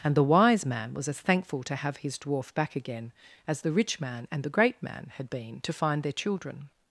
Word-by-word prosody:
And 150 -1 +2
the 150 - +7
wise 195 +7 +7
man 120 -3 -4
was 140 - -5
as 145 -2 -4
thankful 185 -7 +1
to 140 - -4
have 145 0 -4
his 140 -2 -6
dwarf 140 -2 -4
back 155 -2 -1
again 120 -4 -7 0.4
as 155 -2 -2
the 160 - 0
rich 215 -1 +1
man 120 -3 -7
and 145 -3 -4
the 145 - -4
great 225 - +4
man - - -10
had 135 -2 -9
been 115 -3 -9
to - - -3
find 155 -2 0
their 145 -1 -2
children. 150 -5 -5
145 Hz, 235 wpm, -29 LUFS, 135-160 Hz, 0.4 s, the